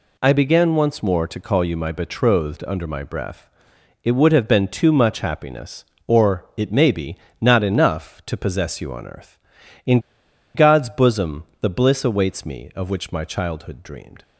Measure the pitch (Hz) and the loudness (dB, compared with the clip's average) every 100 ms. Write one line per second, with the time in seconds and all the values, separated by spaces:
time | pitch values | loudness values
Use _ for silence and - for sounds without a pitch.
0 | _ _ 135 139 135 165 170 160 151 - | _ _ 0 2 2 2 2 2 0 -2
1 | 104 87 82 92 - 98 90 82 80 80 | -2 0 -2 -8 -2 0 0 -2 -6 -6
2 | 85 - 120 95 76 78 - 95 82 71 | -8 -2 2 2 0 -8 -8 -6 -6 -8
3 | 71 80 52 - _ _ _ _ _ _ | -8 -8 -8 -12 _ _ _ _ _ _
4 | 117 123 156 151 110 110 98 - 160 151 | -2 2 4 4 4 2 2 0 2 4
5 | 113 - 85 80 69 58 60 - _ _ | 2 0 -6 -6 -10 -12 -14 -18 _ _
6 | - 117 107 90 - - 101 110 156 90 | 2 4 4 0 -6 -8 -2 2 2 2
7 | 71 - _ _ 117 120 104 110 147 80 | -8 -12 _ _ 2 4 4 2 0 0
8 | - - - - 104 92 82 - 73 60 | -10 -20 -10 -4 -4 -2 -4 -6 -10 -10
9 | 50 50 - _ _ _ - - - 123 | -12 -18 -20 _ _ _ -20 -10 0 0
10 | - _ _ _ _ - 151 156 120 - | 0 _ _ _ _ 2 4 4 0 2
11 | 127 107 85 73 - _ 107 92 127 139 | 2 2 -4 -6 -14 _ -6 0 0 2
12 | 131 101 95 - 78 64 58 - 92 95 | -2 0 -2 -4 -12 -12 -12 -10 -6 -6
13 | - 82 78 - 87 78 - 69 - 65 | -6 -8 -6 -6 -6 -6 -12 -16 -14 -16
14 | 50 - _ | -16 -20 _